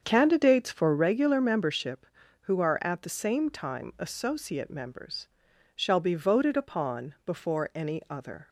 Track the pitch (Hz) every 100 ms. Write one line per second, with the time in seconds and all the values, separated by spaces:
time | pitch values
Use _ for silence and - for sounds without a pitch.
0 | - 226 302 330 269 262 - - 160 147
1 | 165 226 285 269 247 220 156 - 131 127
2 | _ _ _ _ - 190 165 151 175 175
3 | 170 - 208 262 311 - 143 123 120 -
4 | - - 240 302 - 139 - 147 123 -
5 | - - - _ _ _ _ - - 185
6 | 175 165 190 226 294 277 - 175 139 120
7 | 127 - - 170 - 156 151 156 151 160
8 | - 143 123 107 156